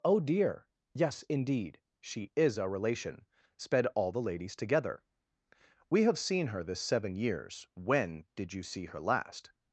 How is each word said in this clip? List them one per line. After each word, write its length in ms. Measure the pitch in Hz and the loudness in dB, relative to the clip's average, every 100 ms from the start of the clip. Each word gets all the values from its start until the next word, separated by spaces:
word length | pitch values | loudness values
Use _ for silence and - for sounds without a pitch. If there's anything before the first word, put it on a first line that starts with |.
"Oh, 160 | 165 208 | 6 4
dear, 460 | 151 208 175 - _ _ _ | 4 2 2 0 _ _ _
yes, 260 | 127 160 - - | 0 0 0 -4
indeed, 500 | 143 131 131 90 - _ _ | -2 0 0 -2 -10 _ _
she 320 | - 113 98 | -10 -10 -4
is 220 | - 156 107 | 2 2 2
a 100 | 95 | -2
relation," 580 | 95 113 120 - 67 _ _ _ | 0 0 -2 -6 -10 _ _ _
sped 300 | - - 131 120 | -18 0 2 2
all 180 | - 92 | 2 0
the 80 | 104 | 0
ladies 340 | 110 85 90 | -2 -4 -8
together; 480 | - 104 147 110 - _ _ _ _ _ _ _ _ _ | -8 0 2 0 -8 _ _ _ _ _ _ _ _ _
"we 140 | - | 4
have 140 | 220 165 | 6 4
seen 300 | - 185 147 | 0 0 0
her 160 | 101 | -2
this 160 | 85 90 | -4 -6
seven 380 | - 120 101 92 | 0 0 0 -2
years, 500 | 117 82 50 - - | -2 -2 -6 -16 -18
when 480 | - 90 139 92 80 - - | -8 0 0 0 -6 -12 -10
did 160 | 92 | -8
you 100 | 95 | -8
see 220 | 85 95 | -8 -10
her 140 | 82 76 | -10 -6
last?" 500 | 85 120 - - - _ _ | -2 -2 -2 -14 -20 _ _